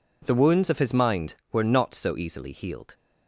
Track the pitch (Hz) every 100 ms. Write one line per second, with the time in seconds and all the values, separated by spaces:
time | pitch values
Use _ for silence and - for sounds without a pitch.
0 | _ _ - 123 147 175 185 156 135 127
1 | 120 98 78 - _ 113 110 127 - -
2 | 90 65 85 - 67 - 95 65 - -
3 | _ _